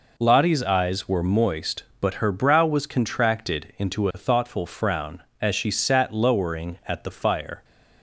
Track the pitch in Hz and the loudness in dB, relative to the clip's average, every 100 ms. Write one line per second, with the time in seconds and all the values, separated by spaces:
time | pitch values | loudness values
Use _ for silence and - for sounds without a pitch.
0 | _ _ 117 127 170 151 95 92 90 95 | _ _ 6 6 6 0 2 2 2 -2
1 | - 92 87 104 113 80 - - - _ | -2 0 2 2 2 -2 -6 -10 -14 _
2 | 98 - 107 95 131 156 165 147 - 131 | -4 0 -4 0 2 4 2 0 -2 -2
3 | 113 - 113 110 - 78 - - 98 - | -2 0 0 0 -4 -6 -6 -6 -4 0
4 | 98 - - 120 117 101 87 - 107 82 | -2 -2 0 0 0 -6 -8 -2 -2 -2
5 | 76 78 _ _ 107 95 110 - - 131 | -6 -12 _ _ -2 -2 -4 -4 0 0
6 | - 107 120 113 87 82 82 87 - 85 | 0 0 2 2 0 -4 -6 -8 -8 -6
7 | - - 107 87 71 - _ _ _ _ | -6 -2 -2 -2 -6 -14 _ _ _ _